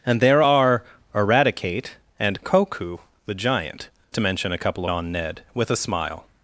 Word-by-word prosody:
"And 120 -2 +1
there 135 +4 +7
are 130 -5 +5 0.3
Eradicate, 105 -4 +1 0.2
and 100 -2 -1
Koku, 185 - 0 0.3
the 105 - -5
giant, 120 +4 -3 0.3
to - - -2
mention 95 -2 -1
a 90 - -2
couple 90 0 -4
on 85 -1 -4
Ned, 85 -3 -6
with - - -2
a - - +2
smile. - - -4
105 Hz, 160 wpm, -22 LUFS, 90-130 Hz, 0.3 s, there